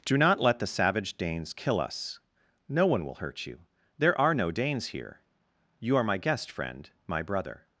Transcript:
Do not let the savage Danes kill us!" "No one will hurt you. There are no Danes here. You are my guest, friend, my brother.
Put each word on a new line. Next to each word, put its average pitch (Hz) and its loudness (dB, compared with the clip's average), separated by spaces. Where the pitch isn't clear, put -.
Do 135 2
not 160 6
let 120 4
the 107 -2
savage 98 0
Danes 82 -4
kill 117 0
us!" - -6
"No 160 2
one 113 2
will 65 -8
hurt - -8
you. 62 -14
There 160 2
are 151 4
no 95 0
Danes 123 -2
here. - -12
You 120 0
are 127 4
my 104 2
guest, 139 -2
friend, 65 -8
my 82 0
brother. 92 -4